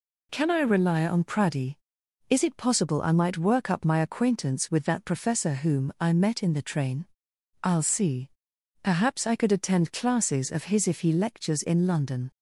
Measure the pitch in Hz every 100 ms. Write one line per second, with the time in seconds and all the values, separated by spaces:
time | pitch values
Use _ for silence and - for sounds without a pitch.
0 | _ _ _ - 320 339 269 196 180 160
1 | 165 175 175 - 190 139 127 143 _ _
2 | _ _ _ 262 339 - 254 240 165 151
3 | - 170 175 175 170 254 - 180 160 160
4 | 160 - 247 233 139 131 - 160 - 156
5 | - 170 233 233 170 135 160 139 135 -
6 | 170 170 202 226 185 147 - 151 135 131
7 | - _ _ _ _ _ 190 170 151 -
8 | 190 127 131 _ _ _ _ _ 202 170
9 | 240 - 220 233 226 196 - 185 165 -
10 | 240 247 - 139 131 165 - 208 185 160
11 | 165 165 214 - - 151 - 170 180 165
12 | 139 127 127 _